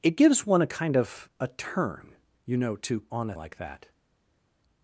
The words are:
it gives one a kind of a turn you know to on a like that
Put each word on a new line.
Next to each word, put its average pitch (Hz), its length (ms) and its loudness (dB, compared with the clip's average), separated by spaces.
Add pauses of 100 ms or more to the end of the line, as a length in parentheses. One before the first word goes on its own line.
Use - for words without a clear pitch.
it 165 140 2
gives 285 300 6
one 185 140 6
a 151 60 4
kind 151 300 0
of - 320 -2 (100)
a 127 80 -4
turn - 680 -8 (300)
you 123 120 -2
know 120 200 -2
to 110 240 -6 (100)
on 117 180 -6
a 92 60 -10
like 82 220 -14
that 71 300 -14 (960)